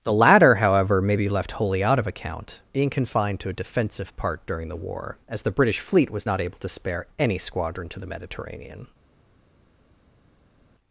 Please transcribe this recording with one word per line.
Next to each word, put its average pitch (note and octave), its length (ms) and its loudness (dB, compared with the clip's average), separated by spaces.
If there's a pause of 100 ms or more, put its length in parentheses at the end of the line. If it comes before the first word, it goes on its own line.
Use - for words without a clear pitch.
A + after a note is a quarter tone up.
The A2+ 100 0
latter, C3 420 8
however, G2 440 4
may G2+ 160 2
be G2+ 140 0
left G2 220 -2
wholly F#2+ 320 -2
out B2+ 160 2
of A2 80 -4
account, - 540 -12 (100)
being C#3 160 0
confined A2 520 -2
to G2 100 -6
a F#2 40 -6
defensive - 600 -6
part E2 320 -6
during E2 220 -6
the E2 80 -10
war, F#2 500 -10
as A2+ 160 -8
the G#2+ 80 0
British A2+ 300 2
fleet D#3+ 280 2
was G#2+ 200 -6
not G2 120 0
able F2+ 200 -6
to - 100 -8
spare F2+ 380 -6 (120)
any A2+ 200 0
squadron F2+ 500 -6
to F#2+ 120 -12
the F#2 60 -12
Mediterranean. - 840 -14 (2000)